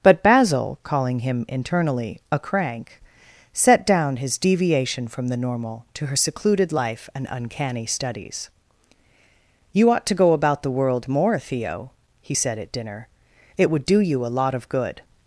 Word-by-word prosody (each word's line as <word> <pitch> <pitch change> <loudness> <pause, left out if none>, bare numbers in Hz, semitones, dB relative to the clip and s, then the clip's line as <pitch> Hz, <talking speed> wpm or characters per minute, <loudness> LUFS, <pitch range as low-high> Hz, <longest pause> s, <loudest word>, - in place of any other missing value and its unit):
But 190 -1 +8
Basil, 240 +3 +5
calling 130 -5 -1
him 120 -1 -3
internally 130 -3 -3
a 150 - +1
crank, 145 - -4 0.5
set 245 -2 +6
down 160 - +2
his 130 -1 -2
deviation 160 -10 +1
from 125 +2 -7
the 125 0 -3
normal 120 -2 -6
to 150 +6 -6
her 140 - -5
secluded 195 +5 +2
life 115 -7 -3
and 135 -1 -8
uncanny 125 -1 -6
studies. - - -5 1.2
"You 225 +5 +6
ought 240 - 0
to 210 - +1
go 180 -3 +6
about 145 -2 +1
the 140 - -2
world 130 -1 -1
more, 195 +11 +2
Theo," 130 -2 -7 0.3
he 145 - -7
said 130 -5 0
at 105 - -11
dinner. 110 -2 -9 0.5
"It 185 -3 +4
would 150 -5 -1
do 200 +5 +5
you 140 -11 0
a - - -4
lot 130 +2 -1
of 125 -1 -7
good." 130 -2 -4
135 Hz, 165 wpm, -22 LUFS, 125-175 Hz, 1.2 s, But